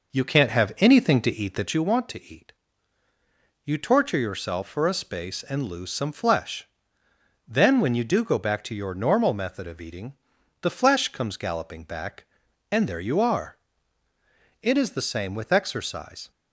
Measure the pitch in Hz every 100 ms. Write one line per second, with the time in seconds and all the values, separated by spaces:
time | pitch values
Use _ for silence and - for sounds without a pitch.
0 | _ 131 127 151 127 120 104 - 214 269
1 | - 131 - - 98 - 98 160 165 240
2 | - 90 - 80 - _ _ _ _ _
3 | _ _ _ _ _ _ - 151 - 269
4 | 269 156 113 95 - 90 - - 160 185
5 | - 92 87 - - 139 117 85 90 -
6 | 147 - 233 160 - - - _ _ _
7 | _ _ _ _ - 117 123 135 127 120
8 | 117 202 233 120 107 104 - 104 98 92
9 | 117 214 220 101 92 - 85 82 82 87
10 | 117 - _ _ _ _ 175 - 262 277
11 | - - 113 - 98 82 78 80 80 82
12 | 87 - _ _ _ _ _ 214 160 85
13 | 98 160 240 151 78 _ _ _ _ _
14 | _ _ _ _ _ _ 226 269 233 -
15 | - 113 98 104 113 190 - 110 - 82
16 | 78 - - _ _